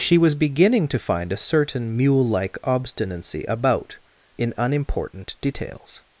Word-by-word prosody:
She 170 - +5
was 165 -2 +5
beginning 155 - +4
to 140 -2 -1
find 85 -5 -3
a 95 - -2
certain 130 -3 0
mule 135 +1 +4
like 95 -5 -1
obstinacy 125 -9 -3
about 120 +3 -1 0.4
in 120 0 -2
unimportant 120 -6 -3
details. 140 0 -6
130 Hz, 135 wpm, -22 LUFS, 115-145 Hz, 0.4 s, She